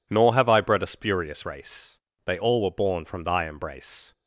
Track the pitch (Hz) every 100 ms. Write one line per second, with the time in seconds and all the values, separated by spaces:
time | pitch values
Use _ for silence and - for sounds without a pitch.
0 | _ 107 117 120 120 110 101 101 92 -
1 | 110 95 78 73 87 71 - - - _
2 | _ _ - 90 110 120 98 - 101 87
3 | 78 90 82 87 80 76 80 67 - -
4 | - _